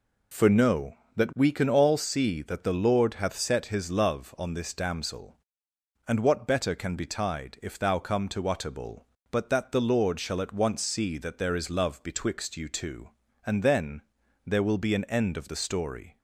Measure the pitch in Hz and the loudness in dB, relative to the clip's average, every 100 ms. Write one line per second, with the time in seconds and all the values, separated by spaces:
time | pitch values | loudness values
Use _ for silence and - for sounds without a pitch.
0 | _ _ _ - 110 104 123 82 69 - | _ _ _ 4 6 8 6 2 -4 -14
1 | _ - 113 120 143 143 139 139 147 151 | _ 0 0 4 2 4 2 6 6 4
2 | - 139 123 80 71 90 - 92 113 123 | 0 0 0 -2 -4 -4 -2 2 4 4
3 | 117 - 95 - - 120 - 104 85 92 | 4 0 -4 -4 0 0 0 -4 -2 2
4 | 104 71 65 - 90 85 85 - 90 82 | 2 0 -10 -8 -6 -4 -6 -4 -4 -4
5 | 76 - - _ _ _ _ _ _ _ | -6 -10 -16 _ _ _ _ _ _ _
6 | - 117 117 147 - 135 - 85 92 87 | -2 2 4 2 0 0 0 -2 -4 -4
7 | 82 - 104 76 65 - 95 - 101 92 | -6 -4 -4 -4 -10 -12 -14 -4 0 0
8 | - 101 98 104 92 90 78 67 58 53 | 0 -2 -2 -4 -4 -4 -6 -8 -10 -12
9 | _ _ _ 117 - 131 - 131 117 123 | _ _ _ -4 0 -2 2 0 4 4
10 | 98 85 - 92 95 101 110 92 - - | 2 0 -4 -4 -4 0 0 0 -4 -2
11 | 104 76 85 - 90 87 80 87 87 73 | -2 -2 -8 -2 -2 0 -2 0 0 -2
12 | 85 - 117 - - - 78 - 82 60 | -8 -2 -2 -4 -8 -8 -8 -6 -8 -10
13 | - _ _ _ - 104 120 135 76 73 | -16 _ _ _ -2 0 2 2 -2 -10
14 | _ _ _ _ - 104 101 104 107 101 | _ _ _ _ 0 2 2 2 2 0
15 | 98 117 107 80 73 78 - 92 78 62 | 0 0 0 -2 -6 -8 -4 -2 -4 -8
16 | 50 _ | -14 _